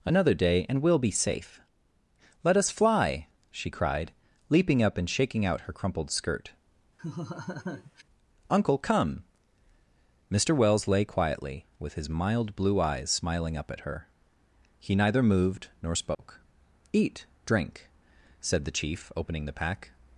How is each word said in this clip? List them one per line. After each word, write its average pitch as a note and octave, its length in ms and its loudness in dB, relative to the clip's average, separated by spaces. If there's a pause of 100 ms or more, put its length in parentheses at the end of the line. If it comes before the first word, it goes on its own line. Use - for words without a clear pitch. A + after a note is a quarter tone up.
"Another E3 280 4
day, F2 340 2
and C3+ 140 -2
we'll E3 180 4
be A#2+ 120 0
safe." - 500 -4 (800)
"Let F#3 140 4
us G3 140 2
fly," B2 560 2 (240)
she - 180 -8
cried, D#2 460 -2 (340)
leaping D3+ 340 4
up G#2 160 2
and F2 120 -2
shaking A#2 340 0
out F2 180 0
her - 120 -12
crumpled E2 360 -4
skirt. - 420 -4 (2000)
"Uncle, F3+ 300 2
come!" C3 440 0 (1040)
Mister G#2+ 280 2
Wells G#2+ 320 4
lay G2+ 180 4
quietly C#2+ 600 -4 (100)
with D2+ 160 -8
his D2+ 160 -8
mild G2+ 460 -2
blue G2 240 2
eyes D2+ 320 -2
smiling E2 440 -2
up D2 140 -8
at C#2 120 -12
her. D2 260 -10 (720)
He G2 160 -2
neither G#2 260 4
moved F#2+ 480 2 (140)
nor E2 120 -2
spoke. - 460 -6 (540)
"Eat, - 320 0 (180)
drink," - 460 -2 (500)
said D#2 260 -2
the D2+ 120 -6
chief, - 400 -6
opening D#2+ 300 -4
the C#2+ 120 -10
pack. E2 340 -6 (240)